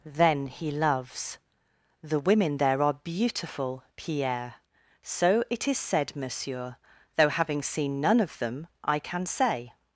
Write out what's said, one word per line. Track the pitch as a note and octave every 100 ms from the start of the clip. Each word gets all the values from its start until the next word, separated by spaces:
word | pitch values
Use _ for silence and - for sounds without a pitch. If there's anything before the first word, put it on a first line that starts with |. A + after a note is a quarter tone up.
"Then | D#3 C#3+ E3+ D3 C#3
he | - D#3
loves? | D3 D#3 C3+ B2 - - - _ _ _ _ _ _
The | D3+ D3+
women | C#3+ A3 E3+ C#3+
there | C#3 C3+
are | D3
beautiful, | C#3 - E3+ A#3 - E3 - C3 C3 _
Pierre?" | - - D3 C3 B2 B2 - _ _ _ _
"So | - - F3 A3 -
it | A#3 -
is | C4+
said, | - E3+ C#3
monsieur; | D3 C3 - - B2+ B2 B2 _ - _ -
though | D3+
having | E3 D#3+ D3
seen | - - C#3+ C#3
none | D3+ A#3+
of | F3+ -
them, | A#2 C3 E3 _
I | - D3
can | - F3 F3+
say. | - B3+ B2+ A#2+ _ _